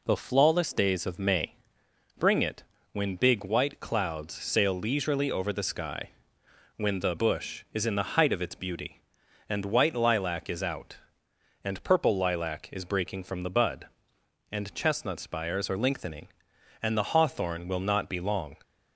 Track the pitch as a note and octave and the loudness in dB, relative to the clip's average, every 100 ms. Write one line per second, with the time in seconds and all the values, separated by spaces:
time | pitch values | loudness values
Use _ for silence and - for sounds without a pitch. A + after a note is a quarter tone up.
0 | - G2+ - C3 D3+ E3 E3 - G2 F#2 | 2 0 2 6 6 4 0 0 2 2
1 | G2 F2 G2 F2+ E2+ _ _ _ _ _ | -2 -2 2 2 0 _ _ _ _ _
2 | _ _ F#3 G3+ E2+ - - _ _ G#2 | _ _ 2 2 0 -4 -20 _ _ -4
3 | G2+ F2+ B2+ A#2 F#2+ A2 C#3+ - - A2+ | -4 2 2 2 0 0 0 -4 -4 -2
4 | F2+ D#2 D#2 - - A2+ G2 F#2 G#2 C#3+ | 0 -4 -8 -10 -2 2 2 0 -2 -2
5 | D3 C#3 C#3+ F#2 F#2+ G2 F#2+ - D#2 - | 0 -2 0 0 -2 -2 -4 -4 -6 -6
6 | - _ _ _ _ - _ - G#2 F#2+ | -10 _ _ _ _ -20 _ -2 0 2
7 | F#2 E2 A2+ E2+ - - - A2 A2 G2+ | 0 2 2 2 -4 -12 -6 -4 0 0
8 | G2 - D3+ F#2+ F2+ - F#2 E2 D2 - | 0 2 2 2 -4 -6 -6 -6 -8 -12
9 | _ _ _ _ _ G#2 G2 A2+ D#3 B2+ | _ _ _ _ _ -4 2 4 4 4
10 | A#2 A2+ F#2 E2+ - E2+ F2+ D2+ - - | 2 4 2 -4 -4 -4 -2 -4 -10 -20
11 | _ _ _ _ _ _ G2 G2 - F#3 | _ _ _ _ _ _ -6 -6 2 4
12 | A#2+ G2 F#2 F2 E2 D#2 - F#2+ F2+ G2 | 4 2 0 0 -2 -6 -8 -10 -2 -2
13 | F2+ F#2+ F#2 F2+ F2+ A2 G#2+ C2+ - _ | -2 -6 -6 -6 -2 0 0 -2 -14 _
14 | _ _ _ _ _ G#2 G2+ - D#3+ D3 | _ _ _ _ _ -6 -6 -2 -2 0
15 | G2+ F2 - D#2+ E2 F#2+ G2 G2 B2+ C#3 | -4 -6 -6 -4 -2 -2 -2 0 0 -2
16 | F2+ D2+ - _ _ _ _ - A2 A2 | -6 -8 -12 _ _ _ _ -6 0 0
17 | G2+ D#3+ D#3 - F2 E2+ F2 F#2 G2 G#2 | 2 2 2 0 -2 -2 -2 0 2 0
18 | D#2+ F2+ F#2 G2+ D2+ C#2+ _ _ _ | 0 -4 0 -2 -4 -12 _ _ _